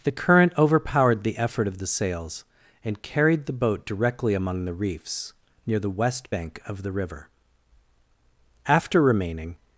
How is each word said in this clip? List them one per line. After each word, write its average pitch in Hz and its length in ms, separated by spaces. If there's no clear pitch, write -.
The 143 80
current 180 460
overpowered 143 640
the 110 140
effort 117 300
of 92 100
the 95 80
sails, 87 580
and 107 200
carried 151 420
the 143 80
boat 120 320
directly 117 480
among 92 320
the 90 80
reefs, 90 600
near 110 100
the 101 140
west 113 400
bank 85 380
of 95 160
the 95 100
river. 85 360
After 160 360
remaining 85 540